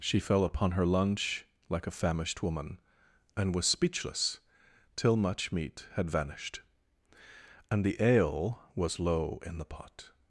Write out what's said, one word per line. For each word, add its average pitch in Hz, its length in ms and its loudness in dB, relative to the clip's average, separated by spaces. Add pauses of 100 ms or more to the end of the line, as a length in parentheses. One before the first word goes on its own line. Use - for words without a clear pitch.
She - 180 0
fell 98 240 2
upon 92 280 0
her 90 140 2
lunch 95 600 0 (240)
like 85 180 -2
a 92 40 -6
famished 82 520 -2
woman, 80 360 -4 (580)
and 95 180 0
was 87 100 0
speechless - 720 -2 (560)
till 113 200 4
much 95 360 0
meat 80 420 -4
had 87 160 -2
vanished, 73 520 -4 (1080)
and 104 160 2
the - 160 0
ale 104 580 4 (160)
was 85 240 -2
low 82 460 0
in 82 120 -8
the 78 80 -8
pot. - 460 -16 (200)